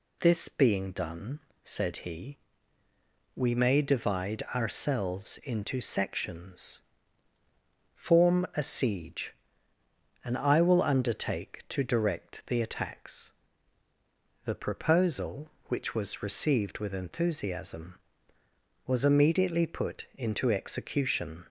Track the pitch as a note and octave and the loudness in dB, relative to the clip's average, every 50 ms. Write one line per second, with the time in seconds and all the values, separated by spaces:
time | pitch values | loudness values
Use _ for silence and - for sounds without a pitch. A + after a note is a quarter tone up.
0 | _ _ _ _ - E3+ F3 - - - _ - C#3+ A#2+ G#2 F#2+ F#2+ F#2+ F#2 - | _ _ _ _ 4 4 4 4 -2 -10 _ 4 6 6 6 2 -2 -4 -2 -4
1 | F2 D#2+ E2 E2 F2+ A2+ C#3+ D3+ _ _ _ _ _ - - - G#2 F2+ - - | -4 -4 -4 -8 -6 -8 -8 -8 _ _ _ _ _ -12 -4 -2 -2 -2 -2 -6
2 | - F2+ E2 D#2+ G2 C3+ C#3+ _ _ _ _ _ _ _ _ _ _ _ _ _ | -8 -8 -8 -8 -10 -12 -14 _ _ _ _ _ _ _ _ _ _ _ _ _
3 | _ _ _ _ _ _ _ - B2+ A#2+ A#2+ A#2+ B2 B2 C3+ D3 D3 C#3 C#3 A#2 | _ _ _ _ _ _ _ 0 0 2 4 4 4 4 4 4 4 4 0 2
4 | - A2 G2 F#2 F#2 G2+ A2 G#2+ - - - C3 A#2 G#2+ - - - D3+ C3+ A#2 | 2 0 0 0 -2 -4 -4 -6 -6 -4 -2 -2 -2 -2 -2 -2 -2 0 0 0
5 | G2 F2+ F2+ G2 G#2 - - - - C#3 A#2 G#2+ G2 - - B2+ A#2+ - - F#3+ | 0 -2 -2 -4 -6 -10 -14 -12 -6 -4 -4 -4 -2 -2 -4 -4 -4 -2 -2 -2
6 | G3 - - - - - F2+ E2 F2 F#2+ F2+ - - - - - _ _ _ _ | -4 -2 -4 -6 -6 -6 -8 -10 -12 -14 -14 -14 -16 -16 -16 -18 _ _ _ _
7 | _ _ _ _ _ _ _ _ _ _ _ _ _ _ _ _ _ _ _ _ | _ _ _ _ _ _ _ _ _ _ _ _ _ _ _ _ _ _ _ _
8 | - - E3+ E3+ F3 F3 F3+ F3+ F3+ - - D#3 C#3 - - - - A#2 G2+ F2+ | 2 4 6 6 8 6 4 2 0 -2 -4 -4 -4 -2 -2 0 0 0 0 -2
9 | D#2+ E2+ - - - - - _ _ _ _ _ _ _ _ _ _ _ _ _ | -6 -10 -10 -10 -12 -12 -14 _ _ _ _ _ _ _ _ _ _ _ _ _
10 | _ _ _ _ - B2 B2 B2 C3 C#3+ C#3+ D#3+ E3+ F3 F3+ F3+ - - C3+ C3+ | _ _ _ _ -6 -4 -4 0 2 4 4 6 6 6 4 4 4 4 2 2
11 | B2 B2 A2 - - - F#2+ E2+ F#2+ _ - - - _ - - C3 - B2 A#2 | 2 2 -2 -2 -2 -4 -2 -4 -4 _ -16 -20 -16 _ -2 -2 0 2 2 2
12 | G#2+ G#2 F2 - _ _ - - _ - B2+ A#2+ A2+ - - - - F2 - - | 2 2 0 -2 _ _ -18 -18 _ -4 -2 -2 -2 -2 -4 -4 -4 -6 -6 -16
13 | _ - - - - - _ _ _ _ _ _ _ _ _ _ _ _ _ _ | _ -14 -12 -12 -14 -14 _ _ _ _ _ _ _ _ _ _ _ _ _ _
14 | _ _ _ _ _ _ _ _ _ A2+ G#2 - - - G2 _ - - D#3+ F3 | _ _ _ _ _ _ _ _ _ -6 -6 -4 -4 -6 -6 _ 2 2 4 4
15 | F#3 F3 D3 - F2+ E2 F2+ B2+ D#3 - _ _ _ - B2+ - - - - A#2 | 4 2 0 -2 -6 -6 -6 -10 -12 -14 _ _ _ -4 -4 -2 -2 -4 -4 -4
16 | G2+ - - - - G2+ - - - D#3 C#3+ A#2 G2+ G2 - - G#2+ G2+ F#2+ F#2+ | -4 -4 -6 -6 -4 -4 -2 0 2 2 2 2 2 -2 -4 -6 -6 -4 -4 -4
17 | F#2 F2 - - E3+ F3 D#3 - - G2 F2 F2 F2 - - E2 D#2+ F2 F2+ _ | -6 -6 -4 -2 -2 -2 0 -2 -4 -4 -4 -4 -6 -8 -8 -8 -10 -12 -14 _
18 | _ _ _ _ _ _ _ _ _ _ _ _ _ _ _ _ _ - C3 A#2+ | _ _ _ _ _ _ _ _ _ _ _ _ _ _ _ _ _ -2 0 2
19 | B2+ C#3+ C#3+ C#3+ D3 D#3 E3 - F#3 F3+ E3+ E3+ E3+ D#3 - - G#2+ F2 - - | 4 4 6 6 6 6 4 2 0 2 2 0 0 0 -2 -4 -4 -4 -4 -8
20 | - _ - - B2+ A2 G#2 - - B2 G#2+ - - - - - - - - C#3+ | -16 _ -10 -6 -4 -2 -2 0 2 2 2 0 -2 -4 -6 -6 -6 -2 -2 -2
21 | C3+ B2+ - - F2 D#2 D#2 E2+ - - | 0 0 -2 -4 -4 -6 -8 -10 -12 -16